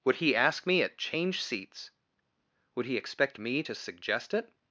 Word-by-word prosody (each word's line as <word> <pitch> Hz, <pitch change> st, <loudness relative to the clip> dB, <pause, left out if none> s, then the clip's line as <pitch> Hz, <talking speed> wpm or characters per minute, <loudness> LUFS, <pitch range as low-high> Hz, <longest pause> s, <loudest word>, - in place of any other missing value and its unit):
Would 130 Hz, -, +4 dB
he 165 Hz, -4 st, +4 dB
ask 160 Hz, -, +4 dB
me 180 Hz, -1 st, +5 dB
at -, -, -1 dB
change 180 Hz, +4 st, -1 dB
seats? 95 Hz, -, -6 dB, 0.8 s
Would 125 Hz, -, -2 dB
he 125 Hz, -1 st, -1 dB
expect 140 Hz, -5 st, 0 dB
me 120 Hz, +8 st, -1 dB
to 160 Hz, -, -7 dB
suggest 90 Hz, -, -4 dB
it? 225 Hz, +2 st, -1 dB
145 Hz, 180 wpm, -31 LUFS, 125-180 Hz, 0.8 s, me